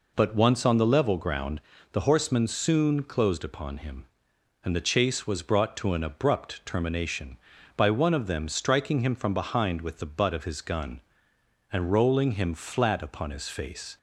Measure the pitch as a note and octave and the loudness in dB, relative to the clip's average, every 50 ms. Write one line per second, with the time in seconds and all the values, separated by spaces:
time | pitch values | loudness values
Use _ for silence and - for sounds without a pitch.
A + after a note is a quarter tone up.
0 | _ _ _ - A2 - - G2+ A2 A#2+ B2+ A#2 - B2+ A#2 A2+ A2+ A2+ B2+ D3+ | _ _ _ 2 2 2 4 4 6 6 6 4 4 4 4 6 4 6 4 4
1 | D3 A2 F#2+ E2+ - F2+ D2 C#2 C#2 C#2+ D#2 D2+ _ _ - - - _ - G2+ | 4 2 0 0 0 -2 -2 -2 -2 -4 -6 -8 _ _ -20 -20 -20 _ -4 0
2 | F2 C3 D3+ D#3+ - - B2+ A#2+ A2+ A2 - - - - E3 D#3 D3+ D3+ D3 D3 | 2 4 2 2 2 0 0 0 0 0 -2 -2 0 2 4 4 4 2 0 0
3 | C#3 - - - A2+ G2+ F2 D2+ - D2+ - - D#2 C#2+ C#2+ C#2+ D2 D2 C2+ C2+ | -4 -4 0 2 2 2 2 0 -4 -10 -8 -8 -8 -8 -8 -8 -10 -10 -10 -10
4 | B1+ _ _ _ _ _ _ _ _ _ _ _ _ - F2 F2 E2 - - B2+ | -14 _ _ _ _ _ _ _ _ _ _ _ _ -2 -2 0 0 2 2 4
5 | B2 C3 B2 - - - G2+ F2 E2+ - A2 G2+ - - - - - G2+ F2 E2 | 2 2 0 -4 -4 -4 -4 -4 0 2 2 2 2 2 -2 -4 -2 0 0 0
6 | D#2+ D#2 D2+ _ - C#3+ B2 - - - - - _ - - F2+ E2+ E2+ E2 E2+ | -2 -4 -6 _ 2 2 2 2 -4 -14 -16 -14 _ -6 -4 -2 -2 -2 -2 -2
7 | E2+ D#2+ - - - C#2+ C2+ - _ - - - - - _ - G#2+ G#2 G#2+ A#2 | -4 -4 -6 -8 -10 -12 -16 -20 _ -20 -20 -20 -20 -12 _ 2 2 2 4 2
8 | D#3 F3 E3+ D3+ A2+ F#2+ F2 D#2 D#2 D#2 - - - - C3 C#3+ C#3 - D3+ C3+ | 2 2 2 0 0 -2 -2 -2 -2 -4 -6 -4 0 2 2 2 2 0 -2 0
9 | A#2 C3 A#2+ - - G#2 G2 F#2 F2 - - B2 A2 F#2+ F2 E2 E2 E2 - - | 0 0 -2 -2 -2 -2 0 -2 -2 -2 -2 0 0 0 -2 -2 -4 -8 -8 -8
10 | F2 D2+ D2+ - G#2 F#2+ E2 E2 - F2+ D2 - - - F2 D#2+ D2 C2 A#1+ A#1+ | -12 -8 -2 0 0 0 0 -2 -6 -6 -8 -8 -6 -6 -4 -4 -4 -6 -10 -14
11 | _ _ _ _ _ _ _ _ _ _ _ _ _ _ - F#2 F2 F2 G2 A2 | _ _ _ _ _ _ _ _ _ _ _ _ _ _ -2 -2 0 2 4 4
12 | A#2+ B2+ C3 C3+ C#3 C#3 G#2+ G2 F#2+ E2+ D#2+ - - - - B2 B2 A2 G2+ - | 4 4 2 2 2 0 0 0 -2 -2 -2 -6 -10 -6 0 0 2 2 0 -2
13 | D2+ C#2+ - - E2+ D2 C#2 C#2 - - - - C#2+ C2 - - - - - _ | -4 -10 -8 -8 -8 -8 -6 -8 -10 -10 -8 -8 -8 -8 -10 -14 -14 -16 -16 _